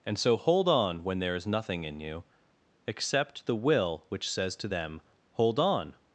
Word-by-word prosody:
And 105 0 -3
so 115 +3 +4
hold 180 +9 +3
on 85 - +3
when 95 0 -2
there 90 -1 -1
is 90 +2 -6
nothing 105 -5 -2
in 75 -1 -8
you 80 +2 -9 0.6
Except - - -1
the 120 - 0
Will 85 - +1
which - - -4
says 95 0 -2
to 110 - -7
them: 80 -5 -5 0.3
'Hold 115 -1 +2
on!' - - +1
95 Hz, 185 wpm, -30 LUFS, 85-110 Hz, 0.6 s, so